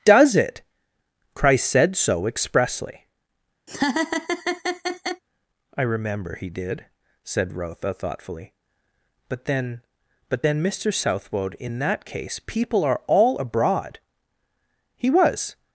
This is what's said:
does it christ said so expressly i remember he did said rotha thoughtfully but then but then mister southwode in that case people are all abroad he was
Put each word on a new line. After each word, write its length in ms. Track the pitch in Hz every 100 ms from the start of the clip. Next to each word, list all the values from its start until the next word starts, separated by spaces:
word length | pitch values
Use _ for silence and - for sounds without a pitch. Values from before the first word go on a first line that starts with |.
does 300 | - 214 294
it 280 | 190 - - _ _ _ _ _ _ _
christ 340 | - 143 131 -
said 260 | 127 170
so 300 | 190 - 87
expressly 800 | 101 - - 127 123 - - - _ _ _ _ _ _ - - 285 262 320 320 - 349 - 349 359 359 359 359 349 359 _ _ _ _ _ -
i 60 |
remember 540 | 123 113 107 104 87 82
he 140 | 92
did 360 | 87 92 - - _ _ _
said 300 | - - 92
rotha 400 | 90 85 85 98
thoughtfully 580 | 92 90 - - 82 101 _ _ _ _ _ _ _ _
but 160 | 127 -
then 340 | 135 123 120 _ _ _ _ _
but 160 | 127
then 200 | 151 151
mister 300 | 180 - 220
southwode 640 | - - 98 - 101 95 -
in 240 | 120 120
that 260 | 147 220
case 340 | - - 65 - -
people 380 | 226 240 214
are 180 | 147 120 -
all 300 | 170 240 262
abroad 600 | 123 113 139 185 67 - _ _ _ _ _ _ _ _ _ _
he 140 | 247
was 460 | 320 349 - - - _